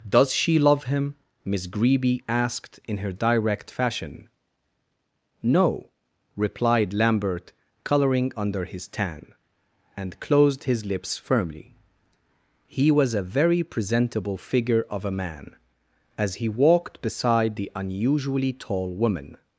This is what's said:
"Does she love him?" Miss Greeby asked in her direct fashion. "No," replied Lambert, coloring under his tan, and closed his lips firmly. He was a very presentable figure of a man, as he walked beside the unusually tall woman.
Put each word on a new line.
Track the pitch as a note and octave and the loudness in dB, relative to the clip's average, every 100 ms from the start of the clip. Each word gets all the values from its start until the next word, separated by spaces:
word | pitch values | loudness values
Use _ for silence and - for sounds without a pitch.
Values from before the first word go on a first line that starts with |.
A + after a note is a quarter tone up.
| G#2 | 4
"Does | A#2+ C3+ | 4 4
she | - - D#3+ | 0 2 4
love | D3 C#3+ | 4 2
him?" | B2 C#3+ C#3+ - _ _ | 0 -2 -2 -6 _ _
Miss | G2 G2 F2+ | -4 -4 -4
Greeby | G2+ A#2+ C3+ B2+ B2 - | 0 2 4 2 -2 -2
asked | A#2+ A#2+ - - - - | -2 -2 -4 -14 -18 -8
in | G2+ | -6
her | G2+ | -4
direct | F#2 A2+ A#2+ G#2+ G#2 - | -2 0 2 0 -2 -6
fashion. | - B2 - D#2 - - _ _ _ _ _ _ _ _ _ _ _ | -4 -4 -4 -10 -14 -18 _ _ _ _ _ _ _ _ _ _ _
"No," | A2+ D#3+ E3+ D#2 - _ _ _ _ - | 2 4 2 0 -10 _ _ _ _ -4
replied | G#2 - A#2+ A#2 G2+ | -4 0 2 2 2
Lambert, | G2+ A2+ G#2+ G2 F2 - _ _ _ | 2 2 2 0 -4 -10 _ _ _
coloring | - C#3+ C#3 C3 B2+ A2+ | -2 2 2 2 0 -2
under | G#2 G2 | -2 -2
his | F2 F2+ - | -6 -8 -10
tan, | - F#2+ D2+ - _ _ _ _ _ _ - | -4 -4 -6 -16 _ _ _ _ _ _ -10
and | F#2+ - | -10 -10
closed | - C#3+ D3 C3+ | 2 4 4 2
his | - A#2+ G#2 | -2 -2 -2
lips | F#2+ - - | -4 -4 -10
firmly. | - B2 F2 D2+ - _ _ _ _ _ _ _ _ _ _ | 0 0 0 -8 -18 _ _ _ _ _ _ _ _ _ _
He | - D3+ | 0 2
was | D3 C3 | 4 2
a | A2 | 0
very | F#2 B2 E3+ F3 | -2 0 2 0
presentable | E3 - G2 A#2+ A#2+ A2 G2 F#2+ | -2 -4 0 0 0 -2 -4 -6
figure | - B2+ A#2 A2+ A2+ | -2 -2 2 0 0
of | G2+ | -6
a | G2 | -4
man, | F#2+ F2+ D2+ - - _ _ _ _ _ - | -4 -6 -8 -16 -20 _ _ _ _ _ -4
as | G#2 - | -2 -2
he | A2+ | -4
walked | G#2+ D3 E3+ F3 - | 2 4 4 0 -6
beside | A2+ - B2 A#2 A2+ G#2+ | -6 -2 0 2 0 -2
the | G2+ | -6
unusually | F#2+ F#2+ F#2+ A#2+ D3 C3+ C3+ C3+ | -6 -6 -2 0 0 -2 -2 -2
tall | C3 - G2 F#2 F2+ | -4 -6 -4 -4 0
woman. | A2+ E2+ C#2+ - _ | 0 0 -6 -18 _